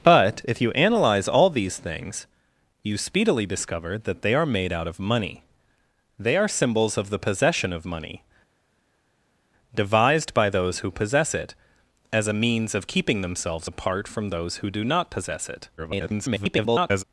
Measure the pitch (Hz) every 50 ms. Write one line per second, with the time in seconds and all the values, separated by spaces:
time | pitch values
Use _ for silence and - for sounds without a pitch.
0 | _ 170 170 139 95 101 - - - - 117 - 120 113 - - 160 214 240 214
1 | 160 117 104 101 92 - - 127 175 190 156 123 98 - - - - 85 80 80
2 | 87 87 - - - _ _ _ _ _ _ _ _ _ _ _ _ 107 104 101
3 | - - - 185 220 220 170 117 104 90 95 - - - - 85 82 82 98 110
4 | - 110 90 - - 104 117 147 170 151 117 95 92 90 90 82 82 85 - -
5 | 95 101 120 120 101 82 - - _ _ _ _ _ _ _ _ _ _ _ _
6 | _ _ _ - 101 117 139 190 214 202 - - 151 127 110 110 110 107 - -
7 | 101 101 104 98 - 110 98 - 135 156 165 - - 95 87 82 - 90 85 80
8 | 78 - - - _ _ _ _ _ _ _ _ _ _ _ _ _ _ _ _
9 | _ _ _ _ _ _ _ _ _ _ _ _ _ _ - 107 104 98 110 110
10 | 113 131 151 160 151 - - 120 107 101 98 95 90 90 90 - - 98 - -
11 | 107 104 127 147 160 - - 82 76 - - _ _ _ _ _ _ _ _ _
12 | _ _ - 113 104 107 104 107 113 120 117 113 110 107 - 101 87 - - 190
13 | - - 127 101 92 87 90 - - 87 82 82 - - 87 - - 95 92 95
14 | 104 - - 113 104 101 95 85 85 85 - - - 101 98 107 107 123 156 175
15 | 170 - - 107 90 - 76 76 - - - - - - _ - 80 80 98 98
16 | 92 - 107 104 - 135 110 98 98 98 - 92 - 113 117 117 - - 101 98
17 | 98 _